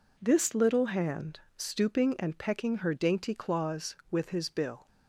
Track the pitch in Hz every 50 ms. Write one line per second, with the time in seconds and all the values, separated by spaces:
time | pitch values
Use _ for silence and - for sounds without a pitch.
0 | _ _ _ _ 190 208 294 330 - - - 220 226 226 240 247 254 226 190 190
1 | 175 160 139 - - 156 151 - - _ _ - - - - - 208 214 _ 254
2 | 254 269 254 - 180 160 156 _ - - 208 - - 233 233 208 185 170 156 -
3 | - 165 185 196 - - 208 - - - 175 165 160 156 160 156 - - - -
4 | _ - - 165 160 - 185 175 160 - _ - 151 127 117 - - _ _ _
5 | _